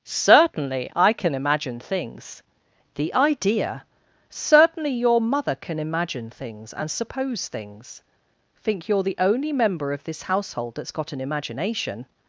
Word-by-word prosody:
"Certainly 135 - +4
I 180 +5 +6
can 175 -10 -2
imagine 145 -2 -1
things! 175 -3 -7 0.5
The 150 +3 -3
idea!" 255 -7 +1 0.5
"Certainly 310 -1 +5
your 240 -1 +3
mother 275 +6 0
can 165 -3 -8
imagine 155 -7 -4
things 110 -4 -12
and 155 - -6
suppose 245 - -4
things! 105 +2 -12 0.6
Think 210 -5 -3
you're 200 -3 +2
the 195 0 -3
only 245 +12 +1
member 185 - 0
of 145 0 -8
this 160 -1 -8
household 125 - -3
that's - - -7
got 155 +1 -6
an 135 - -7
imagination?" 140 - -4
170 Hz, 135 wpm, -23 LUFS, 135-230 Hz, 0.6 s, I